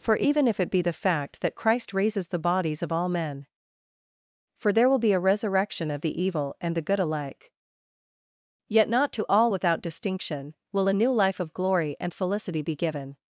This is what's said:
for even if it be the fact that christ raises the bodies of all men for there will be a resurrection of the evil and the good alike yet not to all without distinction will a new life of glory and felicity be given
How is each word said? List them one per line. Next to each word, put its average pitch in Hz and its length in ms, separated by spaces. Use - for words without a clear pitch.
for 220 160
even 285 300
if 226 120
it 180 120
be 180 100
the 170 120
fact 156 480
that - 120
christ 233 400
raises 196 360
the 175 100
bodies 165 420
of 156 100
all 170 160
men 156 380
for 202 160
there 233 160
will 269 80
be 214 140
a 185 80
resurrection 190 720
of 147 100
the - 180
evil 165 400
and 170 140
the 165 80
good 196 180
alike 156 520
yet 214 220
not 262 240
to - 160
all 226 220
without 180 320
distinction 160 760
will 196 160
a 196 60
new 220 180
life 196 300
of 165 120
glory 180 460
and 175 140
felicity 180 480
be 151 160
given 139 400